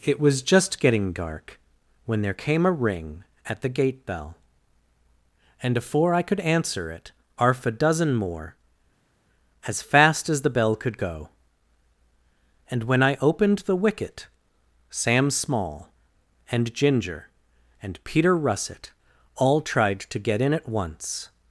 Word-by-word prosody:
It 145 0 0
was 145 -3 +4
just 190 +7 +4
getting 105 -6 +3
dark 80 -3 -10 0.5
when 110 -2 -1
there 100 -1 -2
came 155 - 0
a 185 - +5
ring 90 - -4 0.3
at - - -7
the 135 - -1
gate 130 0 -2
bell, 80 -4 -9 1.2
and 125 -1 -1
afore 150 +9 +1
I 175 - +2
could 205 0 -2
answer 160 - -1
it 80 +1 -15 0.3
arf 125 +1 +2
a 115 - 0
dozen 155 +3 +2
more, 85 -7 -5 1.1
as - - -3
fast 155 +3 +5
as 150 -3 0
the 150 - +2
bell 110 -4 +2
could 115 -3 -6
go. 80 -7 -8 1.4
And 120 -3 -3
when 130 +2 +3
I 135 0 +3
opened 200 +7 +2
the 195 -1 +1
wicket 215 +3 -2 0.6
Sam 130 +4 +2
Small 120 - -3 0.6
and 120 -1 -1
Ginger 115 - 0 0.5
and 90 -5 -10
Peter 180 +3 +3
Russet 150 -5 -3 0.4
all 135 +4 +3
tried 110 -9 0
to - - -8
get 105 +1 -1
in 140 +3 +2
at 155 -6 -4
once. 90 -8 -6
130 Hz, 140 wpm, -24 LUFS, 100-155 Hz, 1.4 s, a